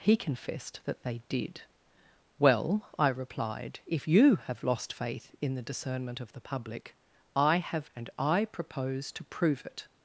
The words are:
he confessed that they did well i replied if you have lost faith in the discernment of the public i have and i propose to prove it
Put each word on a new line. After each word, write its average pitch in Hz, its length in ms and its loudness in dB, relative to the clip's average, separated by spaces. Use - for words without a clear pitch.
he 220 140 6
confessed - 680 -6
that - 180 -6
they 117 260 -4
did - 320 -4
well 143 580 4
i 147 120 4
replied 120 760 -6
if - 220 -4
you 208 300 8
have 123 160 -6
lost 127 280 0
faith 120 500 -8
in 131 120 0
the 127 80 -4
discernment 127 580 -6
of 123 140 -12
the 117 80 -14
public - 560 -8
i 151 220 4
have 170 380 -4
and 117 220 -10
i 170 280 2
propose 135 680 -6
to - 100 -12
prove - 440 -2
it - 200 -14